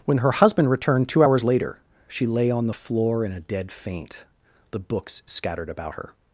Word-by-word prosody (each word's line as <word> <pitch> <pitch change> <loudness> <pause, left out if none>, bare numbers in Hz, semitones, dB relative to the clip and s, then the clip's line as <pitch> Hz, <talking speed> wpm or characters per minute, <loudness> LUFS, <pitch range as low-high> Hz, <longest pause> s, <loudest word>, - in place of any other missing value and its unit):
When 140 -1 +2
her 140 +2 +3
husband 175 -2 +5
returned 130 -1 +1
two 160 - +6
hours 135 -4 +6
later 125 +1 0 0.3
she 125 - -3
lay 120 +1 +1
on 120 -1 -1
the 110 - -2
floor 115 +1 -2
in 100 - -6
a 90 -2 -10
dead 95 +2 -7
faint, 90 -7 -12 0.5
the - - -6
books 95 - -7
scattered - - -2
about - - -10
her. - - -13
120 Hz, 200 wpm, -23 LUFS, 110-130 Hz, 0.5 s, two